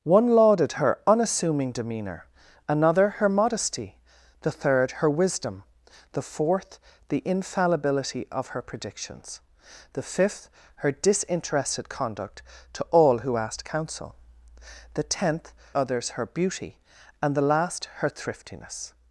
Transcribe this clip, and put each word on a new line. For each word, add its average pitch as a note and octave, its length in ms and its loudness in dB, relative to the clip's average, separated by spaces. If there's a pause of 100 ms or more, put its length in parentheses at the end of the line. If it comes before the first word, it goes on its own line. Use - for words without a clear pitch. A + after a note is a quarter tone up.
One A3 280 6
lauded G#3+ 420 6
her C3 320 2
unassuming E3 640 2
demeanour, A2 540 -8 (420)
another E3 420 4
her G3+ 200 0
modesty, G3 720 -2 (420)
the D#3 100 -2
third C3 420 2
her - 160 2
wisdom, C#3+ 540 -2 (500)
the C#3 100 -6
fourth - 560 -4 (300)
the C#3+ 140 -2
infallibility E3+ 1080 -2
of B2+ 180 -6
her B2 140 -8
predictions, - 760 -14 (520)
the C3+ 80 -6
fifth - 480 -2 (280)
her C#3+ 140 -2
disinterested E3 960 -2
conduct G#2+ 540 -8 (320)
to - 160 -6
all D3 300 6
who B2 180 -2
asked A2 300 -6
counsel, - 500 -8 (760)
the D3+ 100 -4
tenth - 480 -2 (240)
others B2+ 360 -2
her A#2+ 140 -4
beauty, E3+ 520 -4 (440)
and D3 140 0
the D3 60 2
last D#3 540 0
her D3+ 140 -2
thriftiness. - 840 -12 (180)